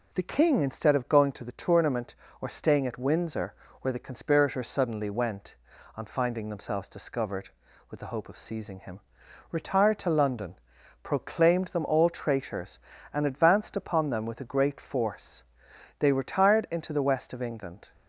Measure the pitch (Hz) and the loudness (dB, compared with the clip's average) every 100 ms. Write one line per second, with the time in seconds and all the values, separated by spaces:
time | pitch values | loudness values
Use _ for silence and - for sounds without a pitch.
0 | _ - - - 339 240 139 - 156 139 | _ -6 -2 2 4 4 2 2 4 2
1 | - 147 143 - 117 - - 170 160 123 | 6 4 4 -2 -12 -6 2 4 4 0
2 | 123 - - - 131 - 156 147 131 - | -4 -16 -20 -10 -6 0 2 2 2 -2
3 | 131 165 170 113 92 _ - - 135 123 | 0 0 0 -2 -4 _ -20 -6 -4 -4
4 | - 127 - 147 143 135 120 - 123 107 | -6 -8 2 4 4 0 -2 0 0 -2
5 | 104 104 120 98 - - _ - - - | -4 -2 -2 -4 -12 -20 _ -20 -16 -12
6 | 110 - 123 117 107 104 - 101 - - | -8 -2 -2 -2 -6 -8 -4 -4 -4 -8
7 | - - 107 95 - _ _ - _ 107 | -6 -4 -2 -4 -8 _ _ -20 _ -12
8 | 98 113 - - - 110 107 95 - 92 | -8 -8 -8 -10 -8 -6 -8 -12 -12 -14
9 | _ _ - - - 165 - 190 208 214 | _ _ -20 -20 -8 -8 -2 2 2 2
10 | 180 156 139 120 90 95 _ _ - _ | 0 2 2 0 -8 -10 _ _ -20 _
11 | - 143 - - 165 180 185 170 160 156 | -4 -4 -4 2 4 4 0 -4 0 2
12 | 170 - - 135 - 98 90 - - - | 2 2 0 0 -2 -8 -8 -14 -20 -20
13 | - 147 147 131 165 202 - 196 - 165 | -8 -2 -2 4 4 4 0 -6 0 0
14 | 151 117 110 110 139 143 143 - - 135 | 0 -2 -4 -8 -4 2 0 0 -6 -2
15 | 110 - - - _ _ _ - - _ | -2 -4 -12 -12 _ _ _ -20 -20 _
16 | 143 135 131 - 190 220 202 165 - 147 | 2 2 0 2 4 4 0 -6 -2 0
17 | 135 131 - 120 120 117 90 90 - _ | 0 0 -4 -6 -6 -6 -12 -14 -20 _